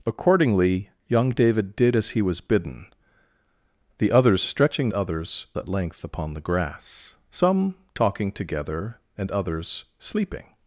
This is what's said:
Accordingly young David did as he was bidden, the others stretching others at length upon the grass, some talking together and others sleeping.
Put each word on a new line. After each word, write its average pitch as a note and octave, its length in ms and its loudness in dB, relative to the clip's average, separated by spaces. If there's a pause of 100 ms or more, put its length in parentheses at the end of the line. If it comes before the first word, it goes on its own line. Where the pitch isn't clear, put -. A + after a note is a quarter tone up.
Accordingly G#2 840 2 (180)
young A#2+ 240 2
David A2 440 2
did A#2+ 200 4
as A2 140 0
he A2 120 0
was F#2 180 0
bidden, D#2+ 480 -2 (1080)
the G#2+ 140 2
others A#2+ 300 6
stretching C#3+ 520 0
others F2+ 540 -4 (100)
at - 120 -8
length F#2 340 -4
upon D#2 320 -8
the D#2 60 -8
grass, - 760 -4 (140)
some F#3+ 440 0 (200)
talking G2+ 360 -2
together E2 680 -6 (180)
and G2 140 -6
others E2+ 540 -6 (120)
sleeping. - 560 -6 (140)